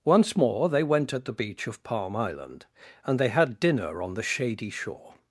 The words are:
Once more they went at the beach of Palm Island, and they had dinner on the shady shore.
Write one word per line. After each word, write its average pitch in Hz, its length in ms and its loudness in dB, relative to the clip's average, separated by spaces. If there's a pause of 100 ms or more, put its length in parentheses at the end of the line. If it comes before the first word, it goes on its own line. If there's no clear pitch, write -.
Once 190 320 6
more 123 320 2
they 151 160 2
went 147 300 2
at 131 120 -6
the 127 80 -6
beach 107 340 -6
of 110 160 -10
Palm 101 320 -4
Island, 71 500 -6 (400)
and 131 140 0
they 131 100 4
had 127 300 2
dinner 92 420 0
on 92 140 -6
the - 80 -4
shady 113 460 -4
shore. - 460 -10 (140)